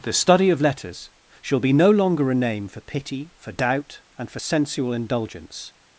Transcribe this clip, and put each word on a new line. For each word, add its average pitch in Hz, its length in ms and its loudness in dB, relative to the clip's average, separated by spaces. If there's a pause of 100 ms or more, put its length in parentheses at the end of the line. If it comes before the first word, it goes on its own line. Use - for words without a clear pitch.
The 113 100 -4
study 185 360 4
of 147 120 2
letters 139 500 -4 (320)
shall 135 160 0
be 131 120 2
no 160 200 6
longer 180 400 2
a 127 40 0
name 110 320 -2
for 101 140 -14
pity, 139 560 -10
for - 140 -14
doubt, 131 500 -4 (160)
and 120 140 -10
for - 80 -10
sensual 139 560 -2
indulgence. 113 800 -6 (240)